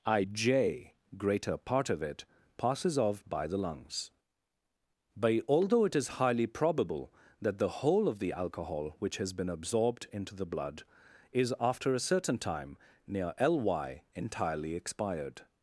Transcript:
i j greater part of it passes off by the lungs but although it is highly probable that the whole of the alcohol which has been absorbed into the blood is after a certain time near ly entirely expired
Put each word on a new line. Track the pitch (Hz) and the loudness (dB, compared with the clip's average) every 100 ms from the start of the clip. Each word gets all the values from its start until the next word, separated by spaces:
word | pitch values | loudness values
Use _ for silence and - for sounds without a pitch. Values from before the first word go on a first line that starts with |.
i | - 107 | 4 4
j | 98 107 117 135 101 - - _ _ 95 | 4 2 4 4 4 0 -12 _ _ -2
greater | 98 101 - - | 2 2 0 -4
part | - 127 131 | 0 0 0
of | 85 | -2
it | 76 - - _ _ - | -2 -8 -16 _ _ -2
passes | 120 135 185 143 | 0 2 0 2
off | 107 101 - | 2 0 -4
by | 80 78 | -4 -2
the | 98 | -2
lungs | 92 71 57 - - _ _ _ _ _ _ _ _ _ _ | -2 -6 -10 -10 -10 _ _ _ _ _ _ _ _ _ _
but | - 113 113 - | 0 2 2 4
although | 147 190 233 | 2 4 4
it | 208 | 4
is | 151 123 - | 2 -2 0
highly | 127 120 113 | 2 2 0
probable | - 156 151 90 76 64 _ - _ | 2 2 2 0 -2 -8 _ -20 _
that | 104 101 | -4 0
the | 98 | -2
whole | - 139 196 196 | 2 2 4 2
of | 104 | 0
the | 92 | -4
alcohol | 87 90 - 82 78 76 - | -2 -4 -4 -4 -4 -6 -4
which | 101 - | -4 -2
has | 98 | -4
been | 92 92 | -2 -4
absorbed | 82 85 113 117 117 - | -4 -2 2 2 0 -8
into | 104 98 | -8 -8
the | 98 92 | -6 -6
blood | 82 71 76 - - - - _ | -4 -6 -8 -18 -20 -20 -20 _
is | 123 123 127 | 0 0 2
after | 117 123 139 | 0 2 0
a | 127 | 0
certain | - 185 175 120 | 2 0 2 -2
time | 104 78 69 69 - _ - | -2 -4 -6 -14 -20 _ -6
near | 98 87 - | -2 -2 2
ly | 135 170 104 80 69 69 _ | 2 4 2 0 -2 -8 _
entirely | - 87 - 85 80 80 | -8 -6 -2 -2 0 -2
expired | 85 - - 104 82 69 - - _ | -4 -6 -4 -2 -2 -6 -10 -20 _